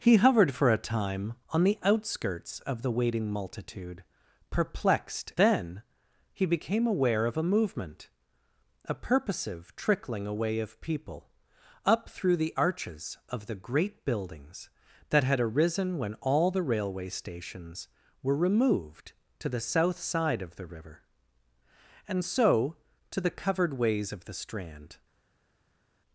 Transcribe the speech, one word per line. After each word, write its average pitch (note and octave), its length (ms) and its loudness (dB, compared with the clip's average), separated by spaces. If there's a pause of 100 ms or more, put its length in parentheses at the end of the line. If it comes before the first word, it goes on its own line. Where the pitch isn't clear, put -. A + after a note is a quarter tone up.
He A#3 140 8
hovered G3 400 6
for C3 160 6
a A2 80 4
time G2+ 540 -2 (160)
on E3 140 2
the G3+ 200 4
outskirts G3 760 -2
of A#2 200 -4
the B2+ 80 0
waiting A#2 420 0
multitude, F#2 720 -8 (460)
perplexed - 880 -2
then G#2+ 460 2 (500)
he - 140 -2
became F#3 400 -2
aware B2+ 400 2
of A#2 120 -2
a E3 120 0
movement, D3+ 600 -2 (760)
a - 80 -4
purposive - 840 -2
trickling A#2 520 -2
away A2 320 -2
of A2 200 -8
people, - 520 -8 (560)
up A3+ 200 2
through F3+ 280 0
the D#3+ 200 -2
arches C#3 600 -4 (120)
of G#2+ 180 -6
the G#2+ 80 -4
great B2 500 -4
buildings E2+ 640 -6 (400)
that D3 140 4
had C3 160 2
arisen E3 580 2
when A2 240 -2
all D#3 300 2
the F#3 100 -2
railway G2+ 480 -2
stations F2 760 -10 (340)
were C#3 140 0
removed F3 800 0 (260)
to C#3+ 100 -4
the A#2+ 100 -2
south F3 380 0
side D3+ 460 -2
of E2+ 120 -12
the F2+ 120 -10
river, D#2+ 340 -14 (1080)
and F#3 160 0
so D3+ 520 4 (340)
to - 100 -4
the E3+ 120 0
covered F3+ 440 -2
ways G#2+ 360 0
of F#2+ 140 -10
the - 80 -10
Strand. D#2 680 -10 (1160)